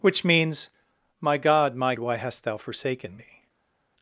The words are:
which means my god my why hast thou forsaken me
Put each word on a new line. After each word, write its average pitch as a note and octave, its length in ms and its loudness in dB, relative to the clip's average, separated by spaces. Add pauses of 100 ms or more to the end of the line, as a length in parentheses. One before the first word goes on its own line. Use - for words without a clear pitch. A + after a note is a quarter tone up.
which F#3+ 240 2
means D#3+ 440 2 (520)
my D3 160 0
god D3 380 2
my B2+ 220 -2
why A#2 200 -4
hast A#2 280 -8
thou G#2+ 140 -4
forsaken A#2 580 -8
me - 280 -20 (580)